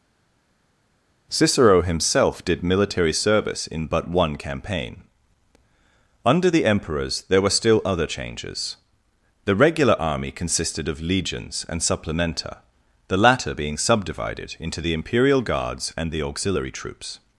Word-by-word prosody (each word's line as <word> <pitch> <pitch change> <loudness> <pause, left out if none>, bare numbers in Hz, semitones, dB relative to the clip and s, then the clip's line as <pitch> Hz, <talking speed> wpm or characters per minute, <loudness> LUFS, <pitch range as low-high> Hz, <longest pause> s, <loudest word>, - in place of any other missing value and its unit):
Cicero 155 - +6
himself 80 -2 +1
did - - -2
military 95 -2 +1
service 105 0 +1
in 80 +1 -7
but - - -2
one 85 -4 +1
campaign. 70 -2 -8 1.2
Under 180 +2 +4
the 165 - +3
emperors 80 -11 -1
there 95 0 +4
were 100 0 +4
still 110 +1 +4
other 95 -2 -1
changes. - - -7 0.7
The 100 - +2
regular 150 - +4
army 70 -4 -3
consisted 85 -1 -2
of 80 - -6
legions 95 +2 -3
and 85 0 -6
supplementa, 80 +1 -2 0.5
the 95 - 0
latter 125 +3 +5
being 75 -1 -6
subdivided 100 -5 -1
into 80 +2 -7
the 85 0 -2
imperial 125 - +2
guards 60 - -4
and 80 0 -4
the 80 0 -4
auxiliary 70 -2 -3
troops. - - -11
85 Hz, 130 wpm, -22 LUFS, 80-105 Hz, 1.2 s, Cicero